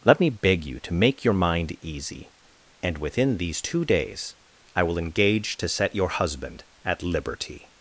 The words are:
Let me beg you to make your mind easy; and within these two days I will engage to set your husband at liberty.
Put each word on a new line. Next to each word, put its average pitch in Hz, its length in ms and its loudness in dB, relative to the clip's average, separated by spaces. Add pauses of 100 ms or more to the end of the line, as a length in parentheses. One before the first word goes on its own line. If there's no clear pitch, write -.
Let - 160 8
me 170 120 4
beg 95 320 2
you 65 160 -8
to - 160 -8
make 120 280 2
your 113 120 4
mind 85 480 0
easy; 71 480 -10 (500)
and 87 160 -2
within 107 400 0
these 85 240 -4
two 170 260 -2
days - 500 -2 (380)
I 90 120 2
will 85 120 0
engage 101 600 0
to 85 120 -4
set - 260 -2
your 95 140 0
husband 71 560 -4 (200)
at 87 160 -2
liberty. - 680 -6 (120)